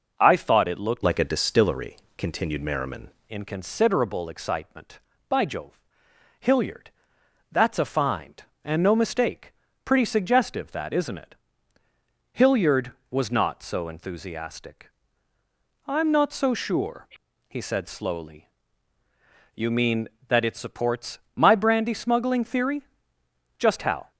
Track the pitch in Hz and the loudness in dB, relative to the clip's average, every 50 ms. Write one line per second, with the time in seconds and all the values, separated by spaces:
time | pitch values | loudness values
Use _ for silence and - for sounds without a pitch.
0 | _ _ _ _ 107 135 180 175 - - 117 107 92 87 87 85 101 107 120 - | _ _ _ _ 6 6 6 6 2 4 4 4 4 2 -4 -4 -4 -4 -4 0
1 | - 90 85 - 78 71 - - - - - 117 107 90 69 64 60 - - - | 0 0 2 2 0 0 -2 -4 -4 2 4 4 4 4 2 -4 -8 -12 -14 -20
2 | _ _ _ - - 87 - - - 78 76 71 71 73 73 67 65 65 64 113 | _ _ _ -6 -6 -6 -4 -4 -4 -4 -4 -4 -4 -4 -4 -4 -4 -6 -8 -12
3 | 117 - _ _ _ _ 113 101 101 - 107 95 90 - - - 220 233 196 147 | -14 -18 _ _ _ _ -12 -12 -10 -8 -10 -10 -10 -12 -2 0 2 2 4 2
4 | 123 95 104 92 85 82 78 - - - 90 80 78 _ _ 80 - _ - - | 0 0 -2 -6 -6 -6 -10 -10 -6 -4 -4 -4 -6 _ _ -20 -20 _ -20 -20
5 | _ _ _ _ _ _ 262 269 220 143 - 87 73 - _ _ _ _ _ _ | _ _ _ _ _ _ 0 0 0 -2 -4 -8 -10 -10 _ _ _ _ _ _
6 | _ _ _ _ _ _ _ _ - - 269 262 190 98 - - _ - _ _ | _ _ _ _ _ _ _ _ 2 2 2 2 2 -4 -8 -12 _ -20 _ _
7 | _ _ _ _ _ _ _ _ _ _ - 165 220 226 - - 143 - - 156 | _ _ _ _ _ _ _ _ _ _ 2 2 2 2 2 -2 -4 0 0 0
8 | 143 139 107 82 73 69 - - - _ _ _ _ 147 156 160 175 196 220 226 | 0 0 0 -2 -6 -14 -20 -20 -20 _ _ _ _ -2 0 2 4 4 4 4
9 | 226 - - - 247 202 87 _ - - _ _ _ _ _ _ _ - 269 262 | 0 0 0 -2 -2 -2 -2 _ -20 -20 _ _ _ _ _ _ _ 0 2 2
10 | 240 - - 214 185 175 240 254 233 - - 101 78 - - 85 76 76 127 175 | 2 0 -2 -4 0 4 2 2 2 2 -6 -8 -8 -6 -8 -8 -6 -2 -2 -4
11 | 170 - 101 80 - _ - _ _ _ _ _ _ _ _ _ _ _ _ _ | -2 -4 -8 -10 -12 _ -20 _ _ _ _ _ _ _ _ _ _ _ _ _
12 | _ _ _ _ _ _ _ - 247 269 269 233 185 151 139 131 123 127 - _ | _ _ _ _ _ _ _ 4 4 6 6 4 4 4 4 2 0 -4 -16 _
13 | _ _ 127 135 127 107 120 113 98 82 - _ - - - 92 85 82 80 80 | _ _ -4 -2 -2 0 2 2 2 2 -2 _ -10 -6 -4 -4 -4 -6 -10 -10
14 | - 98 87 82 - 95 82 80 82 80 - - - 76 73 _ - _ _ _ | -10 -10 -10 -8 -10 -10 -10 -8 -10 -12 -14 -16 -18 -18 -20 _ -20 _ _ _
15 | _ _ _ _ _ _ _ _ _ _ _ _ _ _ _ _ _ - 277 302 | _ _ _ _ _ _ _ _ _ _ _ _ _ _ _ _ _ -4 -2 0
16 | 320 311 302 302 294 285 - - 277 262 240 - - - 190 147 107 82 - - | 2 4 4 4 2 2 0 -2 0 0 0 -2 -2 -2 -2 -2 -2 -2 -6 -12
17 | - _ - - _ _ _ _ _ _ - 127 110 - 113 98 90 - - - | -20 _ -20 -20 _ _ _ _ _ _ -10 -10 -6 -2 -4 -4 -4 -6 -12 -6
18 | 107 95 87 85 80 78 78 76 _ _ _ _ _ _ _ _ _ _ _ _ | -4 -4 -4 -4 -8 -12 -16 -20 _ _ _ _ _ _ _ _ _ _ _ _
19 | _ _ _ _ _ _ _ _ _ _ _ - 110 117 117 120 120 120 117 113 | _ _ _ _ _ _ _ _ _ _ _ -4 -2 0 0 2 2 2 0 -2
20 | 110 - _ _ _ _ 127 117 113 117 - - - 113 _ - 120 120 120 120 | -4 -6 _ _ _ _ 2 2 2 0 -4 -6 -12 -12 _ -4 -2 -2 -2 -4
21 | - - - - _ _ _ - 143 185 226 202 208 220 226 226 226 233 226 - | -8 -16 -16 -18 _ _ _ 4 6 6 6 6 4 2 2 2 0 -2 -4 -4
22 | - 240 240 240 233 254 254 247 226 - - 254 247 269 294 294 _ _ _ _ | 0 0 0 0 0 0 0 -2 -2 -2 -2 -2 -2 -2 -4 -6 _ _ _ _
23 | _ _ _ _ _ _ _ _ _ _ _ _ - 220 - - - - 87 69 | _ _ _ _ _ _ _ _ _ _ _ _ 2 2 2 2 -4 -4 -4 -4
24 | - _ _ | -8 _ _